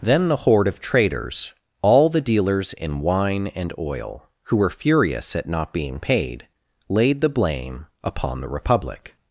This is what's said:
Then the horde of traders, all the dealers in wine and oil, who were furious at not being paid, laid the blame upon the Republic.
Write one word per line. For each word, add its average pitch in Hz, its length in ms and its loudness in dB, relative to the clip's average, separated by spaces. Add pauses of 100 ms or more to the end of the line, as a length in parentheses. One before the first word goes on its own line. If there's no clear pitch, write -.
Then 165 280 2
the 151 180 0
horde 104 200 4
of 95 120 -4
traders, 69 720 -2 (300)
all 131 260 6
the 160 120 0
dealers 98 520 0
in 73 280 -4
wine 98 520 0
and 87 240 -6
oil, 62 520 -8 (160)
who 117 120 2
were 98 140 2
furious 110 680 0
at - 140 -4
not 80 240 -2
being 71 260 -4
paid, 69 480 -4 (400)
laid 131 360 2
the 151 80 2
blame 67 560 -2 (160)
upon - 380 -4
the - 80 -8
Republic. 73 680 -4 (140)